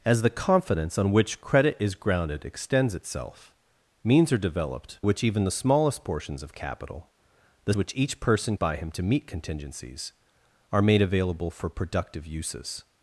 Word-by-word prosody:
As 115 0 +4
the 120 - +5
confidence 120 - +1
on 100 -1 +3
which 110 +1 +3
credit 145 +1 +4
is 105 -1 0
grounded 85 -7 -2
extends 130 -7 0
itself, 85 - -10 0.5
means 145 +7 +6
are 125 - +5
developed 80 - -5
which 100 +2 +1
even 110 -3 +2
the 95 0 0
smallest 145 +1 +3
portions 75 -2 -6
of - - -16
capital, - - -10 0.5
the 100 - +2
which 100 -2 -2
each 135 0 -1
person 110 -1 +2
by 85 -6 -1
him 80 - -8
to 90 +3 -6
meet 135 +10 +1
contingencies, 75 -7 -9 0.6
are 100 0 +4
made 105 0 +6
available 90 -3 0
for - - -7
productive 80 0 -5
uses. 80 0 -7
100 Hz, 160 wpm, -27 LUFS, 80-120 Hz, 0.6 s, means